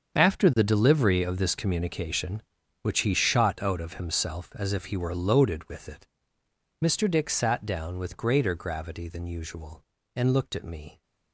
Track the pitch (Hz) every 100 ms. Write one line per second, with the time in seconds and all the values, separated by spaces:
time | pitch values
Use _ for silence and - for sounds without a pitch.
0 | _ - 175 - 185 113 104 104 120 156
1 | 110 90 90 92 92 - 104 87 87 -
2 | 80 - 85 104 _ _ _ _ 110 -
3 | 110 90 - 123 110 - 101 90 82 -
4 | 85 - 82 85 - - 98 98 - 95
5 | 85 87 92 127 120 80 - 78 - 76
6 | _ _ _ _ _ _ _ _ 160 -
7 | 214 160 156 - 117 123 107 87 80 90
8 | 90 - 113 139 113 85 87 80 80 85
9 | 85 85 87 85 80 85 78 78 _ _
10 | _ - 127 131 - 101 85 80 78 -
11 | _ _ _